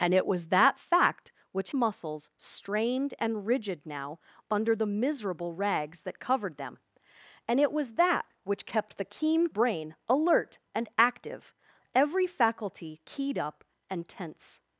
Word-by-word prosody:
And 180 +1 +4
it 185 - +5
was 175 -4 -1
that 185 +11 +6
fact 350 +1 +3 0.2
which 190 0 -3
muscles 165 - -1
strained 240 +7 -2
and 225 -3 -1
rigid 210 - -1
now 145 +1 -7 0.3
under 220 +2 +2
the 220 - +1
miserable 205 - -2
rags 170 -4 -2
that - - -9
covered 260 +1 0
them, - - -9 0.7
and 240 +3 +4
it 290 0 +4
was 285 -7 -2
that 350 0 +4 0.2
which 200 +1 -2
kept 215 -1 -3
the 195 - -2
keen, 315 - +1
brain 165 -9 0
alert 310 +7 +3 0.2
and 230 - -2
active, 240 +1 +2 0.4
every 310 +8 +4
faculty 220 - -1
keyed 275 0 -4
up 150 +1 -5 0.3
and 170 -3 -5
tense. 170 -4 -11
215 Hz, 145 wpm, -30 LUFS, 180-265 Hz, 0.7 s, that